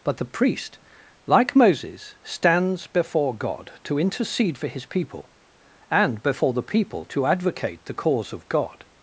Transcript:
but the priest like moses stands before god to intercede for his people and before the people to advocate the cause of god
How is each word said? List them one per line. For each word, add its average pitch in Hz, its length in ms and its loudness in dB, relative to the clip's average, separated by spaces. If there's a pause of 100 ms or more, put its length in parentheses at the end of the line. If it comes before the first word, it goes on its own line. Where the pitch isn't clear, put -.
but 139 140 -2
the - 80 -4
priest - 540 -2 (480)
like 202 280 4
moses 135 680 2
stands 180 640 2
before 147 480 0
god 98 380 -6 (100)
to 147 160 -2
intercede 190 580 0
for 151 100 -6
his 131 180 -8
people - 480 -6 (600)
and 156 320 2
before 135 300 2
the 120 100 0
people 185 420 -2
to 135 200 -2
advocate 156 600 -2
the - 140 -8
cause 131 320 -2
of - 160 -12
god - 380 -4 (180)